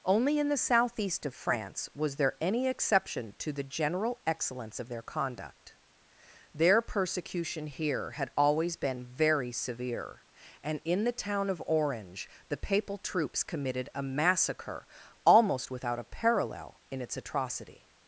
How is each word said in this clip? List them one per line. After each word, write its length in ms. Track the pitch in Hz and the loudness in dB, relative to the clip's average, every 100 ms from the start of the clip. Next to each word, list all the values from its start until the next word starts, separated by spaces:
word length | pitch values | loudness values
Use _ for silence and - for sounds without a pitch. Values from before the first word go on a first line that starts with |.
Only 360 | 185 208 262 302 | 4 4 4 2
in 100 | 294 | 2
the 80 | 285 | 0
southeast 680 | - 233 240 - 202 - 139 | 4 4 4 0 -2 -2 -6
of 80 | |
France 520 | - - 117 98 - - | -4 -2 0 -2 -8 -10
was 200 | 135 151 | -2 -2
there 200 | 139 135 - | 2 0 2
any 260 | 175 233 262 | 0 2 0
exception 680 | 262 - 196 - 135 113 - | 0 2 2 2 -6 -8 -6
to 160 | - | -6
the 100 | 139 | -4
general 560 | 135 - 151 180 226 240 | -6 -2 0 0 -2 -2
excellence 560 | - 160 - 127 110 - | -2 -2 -4 -6 -8 -8
of 80 | 123 | -6
their 140 | 117 | -6
conduct. 720 | - 156 135 120 73 - - - _ _ _ - - - - | -4 -2 -2 -4 -12 -16 -20 -20 _ _ _ -20 -20 -20 -18
Their 260 | 147 165 214 | 2 6 6
persecution 880 | - 214 185 - - 175 170 165 151 | 4 -2 0 -2 -4 -4 -4 -6 -6
here 460 | - 151 123 90 | -2 0 0 -4
had 200 | 120 135 - | -4 -4 2
always 400 | 147 151 170 165 | 2 4 0 -2
been 280 | 135 127 123 | -4 -4 -8
very 460 | 127 156 151 123 | 2 4 4 0
severe, 760 | 120 - 117 127 113 64 - - - - - | -4 -6 -4 -2 -2 -6 -12 -20 -20 -20 -10
and 160 | 151 156 165 | -6 -4 0
in 180 | 185 | 0
the 80 | 233 | 0
town 380 | 240 202 202 196 | -2 -4 -2 0
of 120 | 175 - | -2 0
Orange 640 | 160 147 120 95 92 - - - | 2 2 -2 -8 -12 -12 -16 -8
the 100 | 143 | -6
papal 380 | - 202 - 196 | 0 0 0 -8
troops 480 | - 185 151 - | -4 -2 -2 -4
committed 460 | - 156 139 127 123 | -4 -2 -2 -2 -4
a 80 | 147 | -4
massacre 880 | 135 135 165 185 - - - 87 - - - - - | -2 2 2 2 -2 -4 -8 -8 -10 -20 -20 2 8
almost 440 | 208 214 131 - | 8 8 0 -2
without 300 | 123 123 120 | -4 -2 -4
a 60 | |
parallel 760 | 120 - 226 226 120 82 - - _ | -4 0 2 4 0 -4 -10 -16 _
in 80 | 131 | -8
its 160 | 123 143 | -6 -8
atrocity. 720 | - 143 127 - 107 - _ _ | -4 -2 -2 -6 -10 -16 _ _